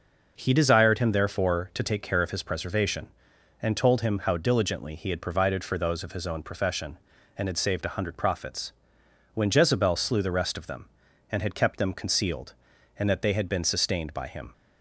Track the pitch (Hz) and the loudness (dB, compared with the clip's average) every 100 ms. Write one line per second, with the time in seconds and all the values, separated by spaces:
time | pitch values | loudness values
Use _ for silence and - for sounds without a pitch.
0 | _ _ _ - - 131 139 113 110 107 | _ _ _ -4 2 4 6 6 6 6
1 | 117 101 101 - 92 87 90 - - 104 | 2 2 2 2 2 0 -2 -6 -2 -4
2 | - 92 87 98 - 82 90 104 101 78 | 0 0 0 -4 -6 -6 -2 0 0 -2
3 | - _ _ _ _ _ 110 107 127 123 | -10 _ _ _ _ _ -2 2 4 4
4 | 113 101 98 87 120 123 101 82 69 80 | 0 0 0 0 2 2 0 -4 -8 -6
5 | 95 85 - 87 95 95 - 90 85 85 | -4 -4 -2 2 2 0 -2 -2 0 -2
6 | 82 92 87 80 - - 95 - 78 76 | -6 -8 -6 -6 -8 -2 -2 -2 -8 -12
7 | _ _ _ - 98 87 104 90 - - | _ _ _ -6 -4 -2 -2 -2 -4 -6
8 | 87 - 101 85 65 - - _ _ _ | -6 -2 -2 -2 -8 -10 -12 _ _ _
9 | _ _ _ - 104 139 165 104 95 85 | _ _ _ -2 2 4 4 4 2 2
10 | - 110 92 90 87 - - 64 - _ | 0 0 0 0 -2 -6 -10 -12 -14 _
11 | _ _ _ 104 104 - 117 - 95 90 | _ _ _ -4 -4 2 0 2 -2 -2
12 | 98 - 95 69 - - _ _ _ - | -4 -2 -2 -4 -10 -20 _ _ _ -2
13 | 104 92 107 101 95 92 85 92 - 90 | 0 2 0 0 0 -2 -2 -2 -2 -2
14 | 78 67 65 - 55 - _ _ | -4 -8 -8 -10 -14 -18 _ _